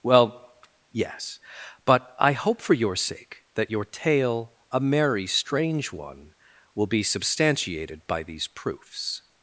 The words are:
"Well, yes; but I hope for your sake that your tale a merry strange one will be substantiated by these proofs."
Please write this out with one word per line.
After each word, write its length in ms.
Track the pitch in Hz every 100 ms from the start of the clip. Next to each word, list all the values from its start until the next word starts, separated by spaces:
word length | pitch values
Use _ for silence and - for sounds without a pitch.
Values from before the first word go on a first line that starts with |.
"Well, 500 | 123 127 113 - - _ - _ _
yes; 480 | 117 85 - - - - - - -
but 300 | - 123 - -
I 140 | 143
hope 280 | 139 202 226
for 120 | -
your 220 | 147 107
sake 480 | 90 - - - - _
that 160 | - 110
your 160 | 107
tale 680 | 104 - 160 147 127 117 113 _ _
a 80 | 131
merry 480 | 135 147 151 107 92
strange 640 | - - 139 160 156 -
one 440 | 82 71 69 76 _ _ _ _
will 120 | - 104
be 160 | 110
substantiated 1040 | 101 101 - - 156 139 - 80 80 78 -
by 160 | 82
these 240 | 78 80 -
proofs." 760 | - - - - - - - _ _